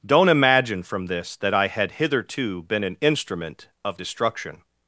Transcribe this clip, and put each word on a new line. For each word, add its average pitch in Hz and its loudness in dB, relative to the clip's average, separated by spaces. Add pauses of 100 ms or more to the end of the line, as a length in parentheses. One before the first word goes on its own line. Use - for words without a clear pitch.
Don't 165 6
imagine 131 4
from 92 -8
this 87 -6
that 98 -2
I 98 2
had 98 -4
hitherto 123 -4
been 104 -4
an 92 -6
instrument 95 -2 (180)
of 101 -8
destruction. 92 -6 (280)